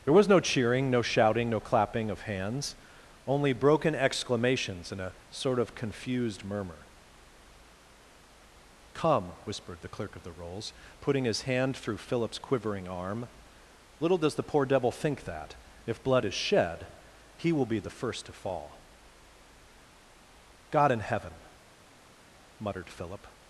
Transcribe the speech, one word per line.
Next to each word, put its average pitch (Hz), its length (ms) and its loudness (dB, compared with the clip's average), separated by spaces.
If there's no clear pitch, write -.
There 139 100 2
was 196 140 8
no 190 120 8
cheering, 131 500 2
no 123 120 4
shouting, 113 480 4
no 110 100 2
clapping 110 500 2
of 92 120 -6
hands. 107 540 -6
Only 139 260 2
broken 147 400 4
exclamations 123 960 0
and 98 80 -8
a 92 140 -8
sort 127 300 -2
of 110 160 -2
confused 120 680 -6
murmur. 95 440 -8
"Come," 107 400 0
whispered 95 380 -10
the - 120 -12
Clerk 104 220 -8
of 87 80 -16
the 90 80 -14
Rolls, 87 420 -12
putting 135 240 0
his 110 180 0
hand 131 340 0
through 107 220 -6
Philip's 117 400 -4
quivering 104 480 -2
arm. 92 420 -6
"Little 175 180 2
does 156 180 2
the - 140 -4
poor 143 160 4
devil 127 260 4
think - 340 -4
that, 78 300 -10
if - 180 -6
blood 127 220 4
is 95 80 -2
shed, 95 580 0
he 170 160 2
will 139 140 2
be 107 120 -2
the 90 120 -8
first - 340 -8
to - 80 -16
fall." 82 500 -10
"God 147 200 6
in 113 100 2
heaven!" 98 320 -4
muttered 95 300 -8
Philip. 92 380 -14